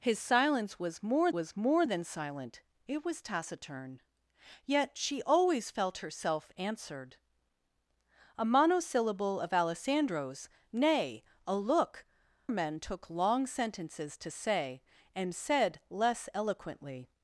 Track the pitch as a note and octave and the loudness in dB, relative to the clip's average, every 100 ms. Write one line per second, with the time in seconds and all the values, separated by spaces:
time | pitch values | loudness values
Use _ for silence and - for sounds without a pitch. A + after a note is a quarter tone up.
0 | B3 G#3+ - B3 D4 C4+ G#3 - F3 E3 | 0 0 2 4 4 2 -2 -4 -6 -4
1 | G#3 C#4 F4 E3+ D#3+ G3 A#3 D#4+ D#4+ F3+ | 0 2 2 0 -4 -2 2 4 4 0
2 | E3+ E3 D3 C#3+ B2 - _ _ - D4 | -4 -6 -6 -6 -10 -12 _ _ -8 -6
3 | E4+ D#4+ - F#3 D#3+ D#3+ - C3+ C3 C3 | -4 -6 -4 -6 -4 -10 -10 -12 -12 -16
4 | _ _ _ _ - - - C#4+ C4+ - | _ _ _ _ -20 -16 0 0 0 -4
5 | - C#4 - E4 F#4 C#4 - - F#3+ - | -4 -4 4 6 6 2 -2 -2 -2 -2
6 | D#3 - F3+ D#3 - - F#3+ A3 - C#3+ | -10 -4 -2 -2 -4 -6 -6 -6 -8 -10
7 | B2+ - _ _ _ _ _ _ _ _ | -12 -20 _ _ _ _ _ _ _ _
8 | _ _ - - A3+ B3+ D#4+ F4+ - B3 | _ _ -20 -4 4 6 6 4 2 2
9 | A3+ G3 G3+ F#3+ E3 F#3 E3 E3 - D4 | 2 0 0 0 2 2 2 0 0 2
10 | C#4+ D#3+ C3+ C#3 - _ _ A3+ D4+ D4+ | 2 0 -4 -8 -16 _ _ 2 4 4
11 | C#3+ A2 _ _ - G3 G3+ D#4+ - - | 0 -8 _ _ -4 -2 2 2 2 -4
12 | - _ _ _ - G#3 D#3 D#3 - F#3+ | -20 _ _ _ -6 -2 -2 -4 -6 -10
13 | - E3 F#3+ B3 C4 - A3+ G3+ D#3+ - | -8 0 2 2 0 -2 -4 -4 -10 -8
14 | D3+ - E3 - - G3 C#3 B2+ _ _ | -8 -8 -12 -6 0 0 -2 -8 _ _
15 | _ F#3+ F#3 E3 - D4 G3+ - _ F3+ | _ -6 -6 -6 0 2 2 0 _ 0
16 | A#3 A#3 - G3 G#3+ F#3+ - C#3+ C#3+ C3 | 0 0 -6 -4 -2 -4 -8 -10 -12 -12
17 | B2 _ | -14 _